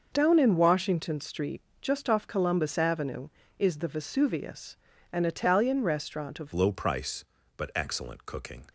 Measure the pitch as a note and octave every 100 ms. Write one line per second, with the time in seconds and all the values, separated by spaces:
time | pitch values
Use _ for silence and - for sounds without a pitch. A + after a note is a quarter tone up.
0 | _ C#4+ D#4 E4 B3+ E3+ E3+ F3+ - E3+
1 | - D3+ - - D3 C3+ _ _ - C#4
2 | - G#3+ - G3+ F3+ F3+ D#3 - E3 E3
3 | C#3+ A#2+ C#3+ _ _ _ G3 D3 E3 D#3
4 | - C4+ C#4 D#3+ - - - - _ _
5 | _ F3 E3+ E3 F3 F#3+ B3 C4+ G#3 D3+
6 | - D3+ C#3+ D3 D3 F2 G2 G2 - C2
7 | C#2 - - _ _ - D2+ E2 D#2 -
8 | B1 G1+ - C2 - B1 -